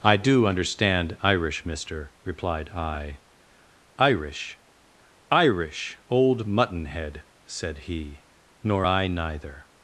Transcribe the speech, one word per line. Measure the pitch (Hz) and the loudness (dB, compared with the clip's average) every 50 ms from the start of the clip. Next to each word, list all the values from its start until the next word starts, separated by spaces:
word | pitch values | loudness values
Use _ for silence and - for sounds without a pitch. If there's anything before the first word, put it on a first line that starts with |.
| - | 6
I | 107 104 | 6 6
do | 101 98 131 135 127 113 | 6 6 4 6 6 6
understand | 101 92 90 87 - - - 110 98 92 90 87 82 - - | 4 2 0 -2 -2 0 2 2 2 4 2 0 -2 -4 0
Irish, | - 98 98 90 82 78 76 - - | 2 2 2 4 2 -2 -4 -6 -6
Mister, | 85 80 78 - - 82 78 73 73 _ _ _ | -8 -8 -8 -10 -10 -10 -12 -12 -14 _ _ _
replied | 92 82 - - 90 82 78 76 80 | -10 -8 -4 -4 -4 -4 -4 -6 -8
i. | - 87 80 78 78 73 76 76 71 - _ _ _ _ _ _ _ _ _ _ _ _ _ _ _ - | -8 -6 -6 -4 -6 -6 -8 -10 -12 -16 _ _ _ _ _ _ _ _ _ _ _ _ _ _ _ 2
Irish! | 131 143 123 85 76 73 - - - - - _ _ _ _ _ _ _ _ _ _ _ _ _ _ _ | 4 4 4 2 -2 -8 -10 -12 -12 -14 -14 _ _ _ _ _ _ _ _ _ _ _ _ _ _ _
Irish! | 143 170 175 139 104 87 82 78 78 - - - - - _ _ | 2 4 4 4 2 2 -4 -6 -6 -10 -10 -10 -12 -16 _ _
old | 123 127 131 131 127 113 107 | 2 4 4 4 2 0 -2
mutton | 104 101 107 120 - 92 85 80 | 0 2 2 2 2 0 -6 -6
head, | 71 69 82 80 76 73 80 - _ _ _ _ | -6 -6 -8 -8 -8 -10 -14 -18 _ _ _ _
said | - - - - 82 78 71 | -16 -10 -8 -8 -8 -8 -10
he; | - - 87 80 76 73 71 - _ _ _ _ _ _ _ _ - | -8 -8 -6 -6 -6 -10 -14 -18 _ _ _ _ _ _ _ _ -2
nor | 110 101 95 92 | 0 0 2 2
I | 90 92 95 95 | 2 2 2 0
neither. | 92 90 85 82 80 78 78 - 76 71 73 - _ _ _ | 0 -2 -2 -4 -4 -6 -8 -10 -14 -16 -18 -20 _ _ _